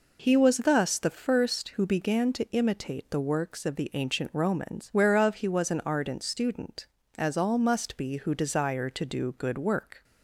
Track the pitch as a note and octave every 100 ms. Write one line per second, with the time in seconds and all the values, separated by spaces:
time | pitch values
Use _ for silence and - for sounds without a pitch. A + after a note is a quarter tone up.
0 | _ _ C4 C4 C4 B3+ C4+ C#4+ F3+ -
1 | E3 - - B3+ B3 - - - F#3+ F#3
2 | G3+ A3+ B3 B3+ G#3+ A#3 A#3 G3+ - C3+
3 | - D3 C#3 D#3 E3+ - E3+ C#3+ D3 -
4 | C3 - D#3+ D3+ F3 F3+ - - - G#3
5 | G#3 G#3 G#3+ G#3 G3 F3+ E3+ E3 - D3+
6 | C#3+ B2+ - - A#3+ - - - - _
7 | _ - D#3 D#3 F#3+ A#3+ A#3 A#3 - -
8 | C3 C#3 - D3 D3+ D#3 C#3 C3 C3 -
9 | C3 C3 B2+ C3 B2+ B2+ E3+ G#3 - -
10 | _ _